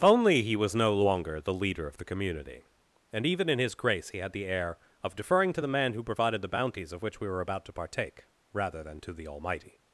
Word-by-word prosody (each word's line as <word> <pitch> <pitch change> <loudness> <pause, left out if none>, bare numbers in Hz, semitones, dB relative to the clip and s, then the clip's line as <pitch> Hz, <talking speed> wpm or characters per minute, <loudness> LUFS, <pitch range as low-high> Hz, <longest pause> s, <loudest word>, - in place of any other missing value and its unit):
Only 205 - +9
he 110 0 +1
was 105 -1 +1
no 110 -2 +5
longer 90 -6 +2
the 95 - -2
leader 95 -4 -2
of - - -12
the - - -11
community; 90 -6 -5 0.5
and 110 - -1
even 180 +4 +2
in 150 -5 +4
his 125 -7 +1
grace - - +1
he - - -8
had - - -6
the 100 0 -5
air 90 -3 -2 0.2
of - - -4
deferring 185 - +4
to 165 - -2
the 145 - -1
man 135 -2 +3
who 115 +1 -7
provided 115 -1 +1
the 100 - -4
bounties 105 -10 -2
of 90 - -11
which 110 - -5
we 105 - -4
were 90 -1 -2
about 95 +1 -4
to - - -15
partake - - -5 0.3
rather 80 0 -2
than 75 -1 -14
to 90 - -10
the 80 -2 -12
Almighty. 75 0 -7
100 Hz, 240 wpm, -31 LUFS, 90-125 Hz, 0.5 s, Only